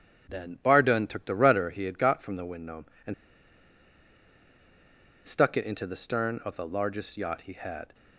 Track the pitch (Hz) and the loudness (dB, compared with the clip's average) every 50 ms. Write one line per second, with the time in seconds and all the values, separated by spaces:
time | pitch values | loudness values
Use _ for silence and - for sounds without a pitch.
0 | _ _ _ _ _ - 95 92 87 87 87 - _ 127 139 143 131 127 117 110 | _ _ _ _ _ -12 -10 -10 -10 -10 -14 0 _ 8 8 8 8 6 4 2
1 | 107 - - 104 _ - 98 98 131 139 120 98 87 85 85 101 98 92 92 - | 2 -2 -6 -10 _ -6 2 6 6 6 6 6 2 -2 -6 -6 -6 -6 -2 2
2 | 131 131 139 - - - 98 90 90 87 90 85 82 82 82 80 78 _ _ _ | 2 2 2 0 -4 -8 -8 -8 -8 -8 -10 -10 -10 -12 -12 -14 -14 _ _ _
3 | _ 107 101 _ _ _ _ _ _ _ _ _ _ _ _ _ _ _ _ _ | _ -10 -10 _ _ _ _ _ _ _ _ _ _ _ _ _ _ _ _ _
4 | _ _ _ _ _ _ _ _ _ _ _ _ _ _ _ _ _ _ _ _ | _ _ _ _ _ _ _ _ _ _ _ _ _ _ _ _ _ _ _ _
5 | _ _ _ _ _ - - - 147 - - 135 - 107 107 - - 92 92 - | _ _ _ _ _ -8 2 2 2 4 2 -4 -4 -4 -6 -6 -6 -8 -8 -10
6 | - - 123 117 113 113 117 - - 104 - - 87 80 87 101 101 101 98 104 | -6 -4 -2 -2 -2 -2 -4 -6 -8 -10 -8 -8 -10 -6 -4 -2 -2 -2 -4 -6
7 | 98 - - 104 98 85 82 - - - 90 - - 95 82 76 78 _ - _ | -10 -10 -8 -8 -6 -6 -6 -8 -10 -18 -16 -12 -10 -10 -10 -10 -12 _ -18 _
8 | _ _ _ | _ _ _